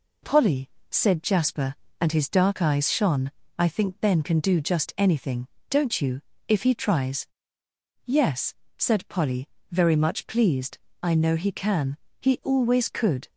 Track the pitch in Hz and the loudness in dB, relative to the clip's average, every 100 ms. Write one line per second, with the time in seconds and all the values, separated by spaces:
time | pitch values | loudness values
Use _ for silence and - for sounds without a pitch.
0 | _ _ - 294 233 131 135 - - - | _ _ 2 2 4 0 -6 -18 -8 -2
1 | 214 170 - 185 156 - 135 - - _ | 0 0 0 0 0 -2 -4 -6 -20 _
2 | 165 160 143 185 190 196 160 143 - - | -2 0 0 2 0 0 0 0 -2 -2
3 | 202 139 135 - - - 175 - 196 - | 0 0 -2 -8 -18 -2 -2 0 -4 0
4 | 208 175 151 160 196 175 147 170 - - | 0 0 2 0 2 0 0 -4 -4 0
5 | 196 151 139 123 123 - _ 285 269 - | 0 2 -2 -6 -6 -16 _ -2 0 -2
6 | 135 127 _ - - 208 254 247 - 160 | -2 -4 _ -20 -2 0 2 0 0 0
7 | 131 135 - _ _ _ _ _ _ _ | 0 -6 -10 _ _ _ _ _ _ _
8 | - 285 214 127 - - - _ - 214 | -2 0 2 -2 -8 -10 -20 _ -2 -2
9 | - - 143 127 131 - _ 175 170 156 | -2 -2 -2 -2 -6 -18 _ 0 2 2
10 | 156 - - 233 214 131 131 - - - | 0 -2 -6 0 2 0 -4 -14 -20 -8
11 | 180 165 160 165 196 - 208 180 135 143 | 0 2 2 0 -2 -4 -2 0 -2 -6
12 | - _ 269 254 - 269 233 247 233 - | -14 _ -2 -2 0 0 2 0 0 -2
13 | 214 131 - | 0 -2 -6